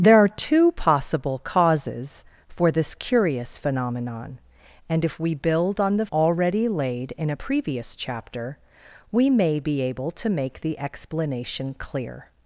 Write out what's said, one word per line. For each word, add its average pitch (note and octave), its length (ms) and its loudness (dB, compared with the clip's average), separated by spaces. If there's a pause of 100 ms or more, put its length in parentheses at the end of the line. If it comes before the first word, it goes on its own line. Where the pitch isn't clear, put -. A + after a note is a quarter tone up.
There A3 160 8
are G#3 100 8
two D#4+ 440 4
possible C#3+ 680 0
causes C#3+ 840 0 (240)
for E3+ 240 2
this D#3 240 -2
curious D#3+ 640 -2
phenomenon, B2 800 -4 (500)
and E3 160 0
if - 140 -4
we E3 160 0
build E3 440 0
on G3+ 180 2
the G#3+ 140 -2
already F3 580 2
laid C3+ 500 -4
in D#3 100 -2
a D3 80 -2
previous D3 640 -4
chapter, A#2+ 640 -8 (520)
we B3+ 180 4
may F3+ 300 4
be C#3+ 240 0
able C3 300 -4
to - 180 -4
make C#3+ 300 -2
the D#3+ 180 -4
explanation C#3 1000 -6
clear. B2 520 -8 (180)